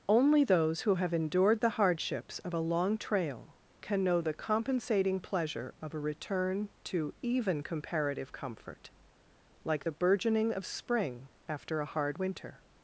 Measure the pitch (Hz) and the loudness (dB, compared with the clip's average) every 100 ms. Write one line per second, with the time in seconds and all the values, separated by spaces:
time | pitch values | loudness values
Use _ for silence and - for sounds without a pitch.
0 | - 220 277 302 269 180 160 165 220 185 | 4 4 6 6 6 4 4 0 0 2
1 | 175 165 156 185 190 220 233 220 196 170 | 2 0 2 4 4 4 2 2 2 2
2 | - 131 - - 180 165 165 170 185 214 | -2 -4 -6 -10 -6 -2 0 0 0 -2
3 | - 202 160 120 113 - _ _ - 196 | 0 0 0 -6 -12 -20 _ _ -4 0
4 | 185 175 160 151 - 220 226 254 - 202 | 2 2 0 -6 -2 -2 0 -2 0 0
5 | 190 185 - 180 156 120 123 - 151 156 | 2 -2 -2 -2 -2 -4 -8 -8 -8 -4
6 | 147 151 - 190 185 190 208 _ - 175 | -4 -6 -4 0 0 -2 -4 _ -4 -2
7 | 151 - 240 254 208 151 - 160 - 170 | -2 -4 -2 0 0 -2 -2 -6 -2 -2
8 | 147 135 135 - 135 110 - - - - | 0 -2 -8 -8 -8 -8 -14 -14 -18 -20
9 | - _ _ _ _ _ 156 151 170 147 | -20 _ _ _ _ _ -2 0 -2 0
10 | 180 190 226 220 226 208 - - - 240 | 2 4 2 2 0 -2 -6 -12 -2 0
11 | 156 120 135 _ - 151 - 156 147 156 | 0 -4 -14 _ -8 -8 -4 -4 -2 -2
12 | 143 151 190 185 123 131 _ _ | -2 -2 -4 -6 -12 -16 _ _